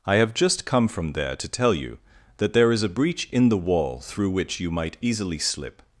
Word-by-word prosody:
I 100 - +3
have 110 +1 +4
just 180 +7 +2
come 125 -4 +3
from 85 -8 -6
there - - -3
to - - -7
tell - - +2
you - - -8 0.4
that 105 - -1
there 115 0 +6
is 115 -2 +1
a 110 - 0
breach 165 +6 -1
in 125 -1 +5
the 110 - +3
wall 85 -8 -1
through 100 +8 -3
which 95 -2 -3
you 90 -2 -4
might 80 -1 -4
easily 105 -8 -2
slip." - - -3
105 Hz, 230 wpm, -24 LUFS, 90-120 Hz, 0.4 s, there